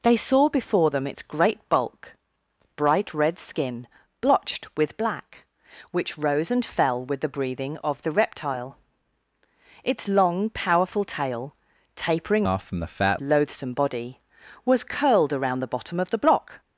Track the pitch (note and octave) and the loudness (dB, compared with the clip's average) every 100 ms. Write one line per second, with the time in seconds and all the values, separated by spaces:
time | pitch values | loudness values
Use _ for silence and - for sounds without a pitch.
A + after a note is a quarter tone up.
0 | A#3+ A#3 - C4+ D4 C#4+ - G3 D#3+ C#3+ | 4 2 4 4 4 2 0 2 2 0
1 | C#3 - - D3+ F#3+ - _ D3 A#2+ _ | -4 -8 -10 0 0 0 _ 0 0 _
2 | - _ _ _ _ _ _ - D3 D#3+ | -20 _ _ _ _ _ _ -2 2 2
3 | G#3 D3+ D3+ F3+ - - C3+ A#2+ B2 _ | 0 -2 -2 -2 -8 -6 -6 -8 -14 _
4 | _ _ C4 C4 - - - - D3+ - | _ _ 2 2 0 -10 -10 -2 -2 -2
5 | A3+ D#3 _ - _ _ _ - - F3 | -6 -6 _ -20 _ _ _ -20 -6 -4
6 | - - D3 C#3+ E3 B3 - - C#3+ B2 | -4 -2 0 0 0 -2 -2 0 0 0
7 | B2+ C#3 D3 C#3 C3 B2+ C3+ D#3 D3+ C#3 | -4 -4 -4 -4 -4 -4 -6 -4 -6 -4
8 | E3 D#3+ - - D3 B2+ B2+ - _ _ | -2 0 -2 -4 -6 -6 -8 -14 _ _
9 | _ _ _ _ _ _ _ - - B3 | _ _ _ _ _ _ _ -8 -4 -4
10 | - G3 F#3 F3 A3 - - F3 F#3 G#3 | 2 4 4 2 -4 -4 2 2 2 -2
11 | G3+ - C3+ A#2+ C#3+ _ _ _ _ - | -4 -4 -4 -4 -8 _ _ _ _ -8
12 | - E3 - G#3+ F#3+ - - F2 E2 - | -2 -2 0 0 2 0 -2 -6 -6 -2
13 | G2 G2 C#3 D3 D3 - C3 B2 C#3 A#2+ | 0 0 2 2 2 -4 -6 -2 -2 -2
14 | A#2+ - _ _ - - - B3+ - - | -8 -14 _ _ -20 -6 2 2 0 0
15 | C#4+ G#3+ C#3+ C#3+ C3 B2+ B2+ B2 - F3 | 4 4 4 0 -2 -2 -2 -4 -4 -4
16 | F#3 A3 D4+ D#4+ - - _ | -2 2 4 2 0 -20 _